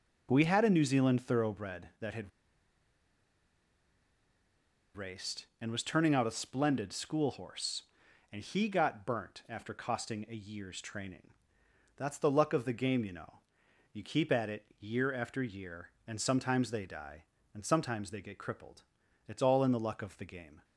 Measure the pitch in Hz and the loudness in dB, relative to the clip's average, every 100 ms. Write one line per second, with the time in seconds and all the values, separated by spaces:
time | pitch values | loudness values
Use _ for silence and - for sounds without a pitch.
0 | _ _ - 131 160 196 226 175 139 135 | _ _ 4 4 6 6 6 6 6 6
1 | 131 127 - 120 110 101 101 87 - _ | 6 4 2 2 2 -2 -8 -10 -14 _
2 | 107 110 95 _ _ _ _ _ _ _ | -8 -8 -12 _ _ _ _ _ _ _
3 | _ _ _ _ _ _ _ _ _ _ | _ _ _ _ _ _ _ _ _ _
4 | _ _ _ _ _ _ _ _ _ 104 | _ _ _ _ _ _ _ _ _ -10
5 | 95 92 - - - _ 113 117 - 156 | -10 -8 -10 -10 -14 _ -4 -4 0 2
6 | 165 139 113 - - 127 147 127 98 - | 4 4 2 -2 -6 0 2 2 -2 -8
7 | - 156 143 - 87 - - - - _ | -4 0 0 -2 -14 -8 -6 -6 -12 _
8 | _ _ _ 104 - 185 220 190 151 110 | _ _ _ -12 -4 -2 2 2 2 0
9 | 101 113 90 - - 110 - - - 117 | -4 -4 -4 -16 -12 -10 -8 -8 -4 -4
10 | - 107 104 113 98 104 95 - - 104 | -2 -8 -8 -12 -10 -10 -10 -10 -10 -10
11 | 95 87 - _ _ _ _ _ _ _ | -10 -12 -20 _ _ _ _ _ _ _
12 | 139 - 156 139 151 156 120 113 131 131 | -8 2 4 4 4 2 -2 -2 0 0
13 | 104 87 - - _ _ _ _ _ 107 | -2 -8 -14 -20 _ _ _ _ _ -14
14 | - 151 160 127 107 107 _ _ 104 120 | -2 0 2 2 0 -6 _ _ -4 0
15 | 135 131 117 135 123 95 92 85 90 _ | 0 -2 -4 -4 -4 -6 -12 -12 -16 _
16 | - 107 - 131 127 127 117 110 92 80 | -10 -4 0 2 2 0 0 -4 -6 -10
17 | 71 73 _ _ _ 107 - 160 139 110 | -12 -16 _ _ _ -12 2 2 2 -4
18 | 98 104 98 98 - - - - _ _ | -4 -8 -10 -10 -8 -8 -12 -20 _ _
19 | _ _ - 107 131 135 131 120 110 104 | _ _ -16 2 4 6 4 2 -2 -6
20 | 101 - 92 90 80 78 _ | -10 -10 -14 -14 -16 -20 _